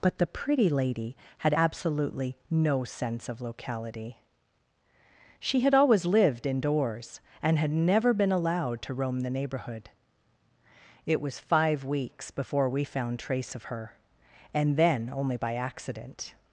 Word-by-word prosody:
But 185 - +2
the 175 - +2
Pretty 265 - +2
Lady 130 -4 -1 0.2
had 155 -1 +2
absolutely 150 -5 0
no 155 -5 +2
sense 115 -1 -6
of 120 0 -7
locality. 115 -1 -7 1.2
She 260 - +2
had 275 +2 +4
always 240 -10 +6
lived 175 - +4
indoors 135 -4 -1 0.2
and 160 0 +3
had 150 -1 +1
never 195 +10 +4
been 200 -2 +2
allowed 165 -9 0
to 130 - -6
roam 130 -1 -2
the 125 0 -3
neighborhood. 130 -5 -6 1.1
It 160 0 +1
was 145 -3 -6
five 155 -3 +2
weeks 135 -2 -4
before 140 0 0
we 140 +3 -1
found 120 -4 -4
trace 130 0 -4
of 125 - -11
her, 115 -2 -9 0.6
and 150 -1 +2
then 150 -8 +3
only 135 -2 -2
by 115 -1 -3
accident. 125 +1 -7
140 Hz, 140 wpm, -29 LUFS, 125-160 Hz, 1.2 s, always